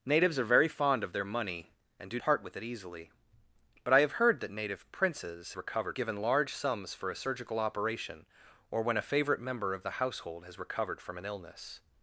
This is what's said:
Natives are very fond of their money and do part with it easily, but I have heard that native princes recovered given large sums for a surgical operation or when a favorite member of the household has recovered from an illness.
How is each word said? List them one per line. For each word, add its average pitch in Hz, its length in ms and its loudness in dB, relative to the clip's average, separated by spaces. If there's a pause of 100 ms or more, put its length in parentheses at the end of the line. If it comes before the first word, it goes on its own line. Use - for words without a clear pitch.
Natives 156 340 4
are 120 60 2
very 127 220 8
fond 139 360 2
of 92 100 -6
their 101 120 0
money 101 440 -4 (300)
and 95 100 -12
do 117 100 -4
part 143 240 2
with 95 120 -10
it 104 100 -8
easily, 92 480 -10 (720)
but 123 120 6
I 139 80 10
have 147 180 0
heard 226 220 4
that 107 80 -4
native 104 420 -6
princes 87 640 -2
recovered 92 400 -4
given 110 240 -2
large 131 360 0
sums 110 400 -4
for 95 160 -4
a 87 60 -4
surgical 120 420 -4
operation 107 680 -4 (440)
or 113 120 0
when 113 160 2
a - 140 -2
favorite 143 280 2
member 110 340 -2
of 92 100 -6
the 98 180 -4
household 87 420 -4
has 90 160 -14
recovered 92 400 -4
from 90 180 -10
an 90 60 -10
illness. 95 600 -10 (180)